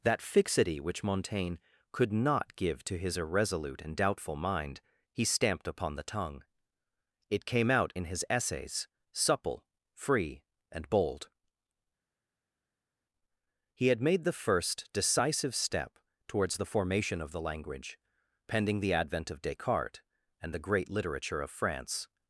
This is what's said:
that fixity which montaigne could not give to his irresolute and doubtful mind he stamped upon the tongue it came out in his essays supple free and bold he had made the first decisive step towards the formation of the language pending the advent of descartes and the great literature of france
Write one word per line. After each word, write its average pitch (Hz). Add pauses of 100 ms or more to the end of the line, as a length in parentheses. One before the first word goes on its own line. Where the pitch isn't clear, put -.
that 113
fixity 101
which 82
montaigne 95 (360)
could 120
not 123
give 85
to 95
his 87
irresolute 82
and 78
doubtful 98
mind 76 (320)
he 117
stamped 101
upon 78
the 73
tongue 78 (880)
it 104
came 117
out 123
in 90
his 87
essays - (240)
supple - (260)
free 98 (280)
and -
bold 90 (2500)
he 127
had 117
made 165
the 175
first -
decisive 131
step - (300)
towards 98
the 98
formation 95
of 76
the 85
language 78 (480)
pending 104
the 98
advent 82
of 73
descartes 76 (400)
and 82
the 78
great 90
literature 85
of 69
france - (200)